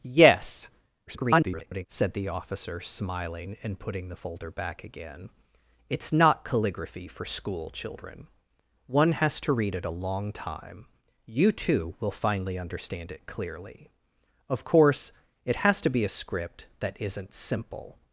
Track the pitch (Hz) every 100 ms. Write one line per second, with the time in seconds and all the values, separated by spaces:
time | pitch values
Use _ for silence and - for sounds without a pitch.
0 | 131 135 156 92 - - - _ _ _
1 | - - 127 160 123 90 - 95 85 -
2 | 98 104 95 87 - 95 - 85 - -
3 | 95 90 85 85 90 104 113 98 - 95
4 | 90 85 87 85 82 85 87 - - 76
5 | 80 73 101 _ _ _ _ _ _ 127
6 | - 156 165 - - 120 107 85 80 -
7 | 90 - - - - 90 80 - - -
8 | - - - _ _ _ _ _ - 131
9 | 160 151 151 - - 123 101 90 85 85
10 | 92 95 104 - - 80 - 95 - _
11 | _ _ - 113 202 214 - 127 82 -
12 | 104 - 110 101 95 92 87 90 - 90
13 | 82 78 - - 85 80 98 - - _
14 | _ _ _ _ _ 135 - 165 147 139
15 | - _ _ _ - 120 202 190 160 127
16 | 104 - - 92 85 - - _ 98 -
17 | 104 101 92 - - 113 - - - -
18 | _